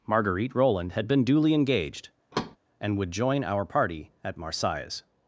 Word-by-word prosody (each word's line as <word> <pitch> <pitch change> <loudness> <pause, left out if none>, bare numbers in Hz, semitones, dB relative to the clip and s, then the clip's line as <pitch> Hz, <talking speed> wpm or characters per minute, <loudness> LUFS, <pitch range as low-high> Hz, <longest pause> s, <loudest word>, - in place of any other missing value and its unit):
Marguerite 110 +2 +1
Roland 95 -9 +2
had 110 0 -3
been 140 +1 +4
duly 155 +5 +5
engaged, 140 - +1 0.7
and 105 -1 -1
would 100 -3 -3
join 130 +8 +1
our 100 -3 -2
party 80 -6 -1
at - - -7
Marseilles. - - -4
110 Hz, 150 wpm, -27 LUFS, 100-135 Hz, 0.7 s, duly